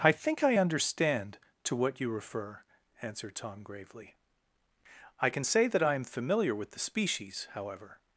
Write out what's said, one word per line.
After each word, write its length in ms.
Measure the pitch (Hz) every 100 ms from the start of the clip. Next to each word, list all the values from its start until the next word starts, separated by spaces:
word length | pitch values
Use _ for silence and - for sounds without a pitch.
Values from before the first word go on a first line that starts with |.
"I 80 | 156
think 320 | 156 311 311
I 140 | 285
understand 840 | 220 180 156 - - 160 127 101 101 _ _
to 100 | -
what 240 | 120 127 135
you 100 | 127
refer," 540 | 110 - 117 104 104 _ _ _ _
answered 340 | 113 104 107
Tom 280 | - 113 98
gravely. 520 | 101 101 95 117 104 _ _ _ _ _ _ _ - - - _
"I 100 | 131
can 140 | 143
say 240 | 131 220 240
that 160 | 196
I 140 | 156 139
am 80 |
familiar 500 | 123 - 127 214 175
with 180 | 104 101
the 80 | -
species, 680 | - 220 190 - 98 - -
however." 460 | 107 101 95 101 - _